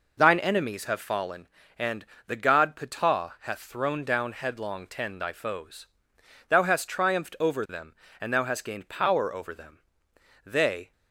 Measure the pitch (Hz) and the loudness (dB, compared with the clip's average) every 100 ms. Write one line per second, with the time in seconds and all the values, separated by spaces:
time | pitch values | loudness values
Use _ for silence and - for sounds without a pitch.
0 | _ - 156 170 180 202 127 101 - 107 | _ 4 6 6 2 0 -2 -6 -6 -6
1 | - 104 92 87 87 _ _ - 120 110 | -2 -4 -2 -10 -16 _ _ -6 -4 -4
2 | - - - 117 131 139 156 - 135 - | -10 -20 -8 0 4 6 4 0 -12 0
3 | 170 113 85 - - 104 - 120 139 151 | 2 2 -2 -10 -8 -8 -8 -4 -2 -2
4 | 131 120 120 110 131 117 107 95 90 - | 0 0 0 -4 -6 -4 -6 -8 -10 -8
5 | 113 92 87 85 113 95 98 - - _ | -8 -6 -8 -6 -6 -6 -10 -20 -20 _
6 | _ _ _ - _ 170 185 175 - - | _ _ _ -20 _ 4 6 0 0 0
7 | 185 185 160 - 160 135 101 87 80 _ | 2 2 -4 0 0 0 -6 -8 -12 _
8 | - - 110 127 127 123 - 107 - - | -20 -10 0 0 0 -4 -6 -10 -10 -2
9 | 196 175 104 92 87 80 76 76 _ _ | 2 2 0 -4 -10 -14 -16 _ _ _
10 | _ _ _ _ 98 131 147 90 92 _ | _ _ _ _ -4 0 2 0 -12 _
11 | _ | _